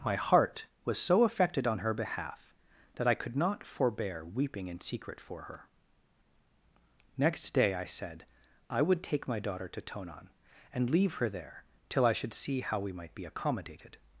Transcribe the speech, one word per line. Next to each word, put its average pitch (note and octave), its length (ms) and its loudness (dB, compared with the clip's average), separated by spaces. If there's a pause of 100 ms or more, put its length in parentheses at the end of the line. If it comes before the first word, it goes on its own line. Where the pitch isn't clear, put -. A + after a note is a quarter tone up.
My G#2 120 0
heart - 500 4 (180)
was A2+ 160 2
so G3 240 6
affected F3 440 2
on A2 120 0
her G#2+ 140 0
behalf, - 600 -6 (420)
that B2 120 2
I A#2+ 80 6
could A#2+ 200 -8
not F3 300 0
forbear G#2 600 0
weeping G2+ 420 -4
in F2 140 -8
secret - 400 -8
for E2 220 -10
her. - 240 -14 (1500)
Next D#3 360 0
day G#2 220 4
I F2+ 100 -4
said, E2+ 400 -8 (440)
"I A#2+ 120 0
would E3+ 220 2
take - 240 -2
my A#2 120 -2
daughter F#2+ 300 -4
to - 120 -8
Tonon, F2 480 -10 (440)
and B2 160 0
leave F3 260 2
her A#2 140 2
there, F2+ 360 -10 (220)
till C3 180 4
I A#2 80 6
should A2+ 200 -2
see C3+ 280 0
how G#2+ 180 -2
we G2 120 -2
might F2 240 -10
be F#2 100 -8
accommodated." E2+ 720 -4 (220)